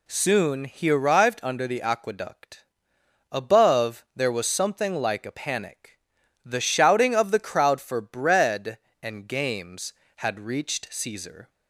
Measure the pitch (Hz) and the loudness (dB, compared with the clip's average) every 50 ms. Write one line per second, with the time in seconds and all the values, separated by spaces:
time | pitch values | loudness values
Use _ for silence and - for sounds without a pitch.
0 | _ _ - - - 180 202 208 175 147 135 135 135 127 - - 175 160 151 139 | _ _ -6 -2 0 2 4 4 2 0 -2 -6 -8 -12 -10 -2 2 2 2 2
1 | 131 143 156 185 214 240 233 - - 131 127 123 127 123 123 120 113 113 117 - | 4 4 4 4 4 4 2 -2 -8 -6 -6 -4 -6 -6 -6 -4 -2 -4 -4 -4
2 | - 117 104 92 95 - - _ - _ - - _ _ _ _ _ _ _ _ | -4 -12 -10 -8 -10 -12 -12 _ -20 _ -20 -20 _ _ _ _ _ _ _ _
3 | _ _ _ _ _ _ - 135 131 120 190 226 226 185 139 123 117 117 120 - | _ _ _ _ _ _ -8 -8 2 4 6 6 8 6 6 4 2 0 -4 -10
4 | _ _ _ 127 127 127 120 117 113 - - - 190 208 202 - 208 196 185 156 | _ _ _ -2 -2 0 0 -2 -2 -2 -2 -2 -2 -2 -2 -4 -4 -4 -2 -2
5 | 123 110 107 104 - - _ - - 147 131 113 101 87 - _ _ - _ _ | -2 -2 -2 -4 -6 -14 _ -12 -8 -6 -6 -6 -8 -10 -18 _ _ -20 _ _
6 | _ _ _ _ _ _ _ _ _ 123 123 123 - - - - 156 160 196 214 | _ _ _ _ _ _ _ _ _ -6 -6 -4 -2 -2 2 4 6 6 6 4
7 | 247 254 240 220 220 196 208 214 - - - 165 147 143 139 127 - - 131 117 | 4 2 2 0 0 2 0 -2 -2 -2 0 2 4 4 2 0 -4 -8 -8 -8
8 | 107 _ - 123 131 160 185 190 160 120 104 101 101 110 110 _ _ _ _ _ | -8 _ -10 -4 0 2 4 4 4 2 0 -4 -6 -10 -12 _ _ _ _ _
9 | - 113 107 104 98 101 127 135 143 135 113 98 87 87 92 92 - - _ _ | -12 -12 -10 -12 -10 -8 -6 -4 -4 -4 -4 -6 -10 -14 -14 -12 -14 -14 _ _
10 | _ _ _ - - 113 101 104 104 113 123 143 151 - - - - - - - | _ _ _ -6 -6 -6 -6 -6 -8 -6 -6 -6 -4 -6 -8 -8 -8 -12 -10 -10
11 | - 123 107 95 87 87 - 85 - _ _ _ _ | -8 -8 -8 -10 -12 -14 -16 -20 -20 _ _ _ _